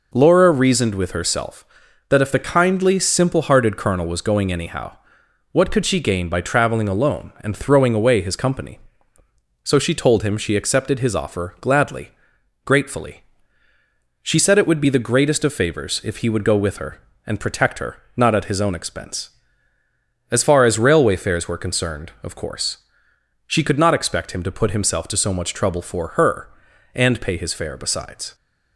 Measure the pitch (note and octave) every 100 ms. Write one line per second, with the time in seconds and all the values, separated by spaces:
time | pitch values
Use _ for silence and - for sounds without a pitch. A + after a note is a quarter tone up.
0 | _ A#2+ D3 F3+ F3+ C#3 C3 A#2+ A#2 G2
1 | F2+ E2+ E2+ D2 - - _ _ _ _
2 | _ C#3 C3+ F3 - F3 F3+ F#3 F#3 F#3+
3 | - - F3 E3+ C#3+ C3+ A2+ F#2+ G#2+ F#2
4 | E2+ F2 - G#2 F#2+ F2 E2+ D2+ A#1 -
5 | _ _ _ _ _ D3 F#3 A3 - F#3+
6 | A2+ F#2 F2 F2 - B2 A#2 A2+ G#2 F#2+
7 | C#3+ D#2+ F2+ - G#2+ G2+ - C#3+ B2+ A2
8 | A#2 A2+ F2+ - B2+ C3 B1+ - - _
9 | _ _ _ _ _ _ - C#3+ D#3 D#3+
10 | C3 A2 G#2 G#2 - G2+ - C3+ C3 C3
11 | B2+ F#2 C#2 F2+ F2 - A#2+ C#3+ C3+ C3+
12 | - _ _ _ _ _ - C#3 C#3 -
13 | D2+ - _ _ _ _ _ _ _ _
14 | _ _ - D#3+ - G3+ F3 D#3+ C#3+ C3
15 | A2 B2+ D3 D3 D3 - F2 D#2 D2 -
16 | - - A#2 G#2+ G#2 G#2 G2+ - C#2 -
17 | _ _ - G#2 A2+ - C3+ - A#1+ -
18 | _ - A#2+ G#2+ - G2 G#2 F2 - -
19 | - - - _ _ _ _ _ _ _
20 | _ _ _ A#2+ - C#3+ A#2+ A2 B2 D#3+
21 | A#2+ F2+ - E2+ - F2 F#2 - E2+ D2+
22 | E2 - - - - - - - _ _
23 | _ _ _ _ _ - D3 C#3 E3 D3+
24 | - E2+ - F#2 F2+ - A2+ G#2 G2 E2
25 | - - G#2 F2+ E2+ - G2+ F2 - F2+
26 | E2 - D3+ - - _ _ _ _ -
27 | B2+ A#2 - F2 E2+ - D#2+ C2 - -
28 | - - - _ _ _ _